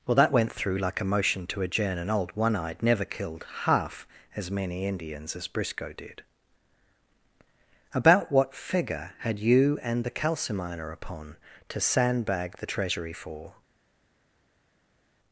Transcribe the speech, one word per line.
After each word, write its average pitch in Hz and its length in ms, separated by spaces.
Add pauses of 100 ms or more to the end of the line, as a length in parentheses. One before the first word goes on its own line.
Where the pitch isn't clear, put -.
Well, 120 80
that 147 160
went 117 200
through 95 260
like 95 220
a 107 60
motion 98 420
to - 140
adjourn, 92 380
and 87 100
old 104 260
One 110 200
Eyed 82 260
never 113 240
killed 80 400 (180)
half 110 440 (280)
as 92 140
many 95 380
Indians 80 480
as 90 120
Briscoe 80 460
did. - 300 (1700)
About 165 380
what 135 240
figure 90 640
had 113 180
you 127 460
and 117 220
the 113 80
calciminer 87 800
upon 78 440 (320)
to - 120
sandbag 104 800
the - 100
treasury 87 480
for?" 80 440 (1800)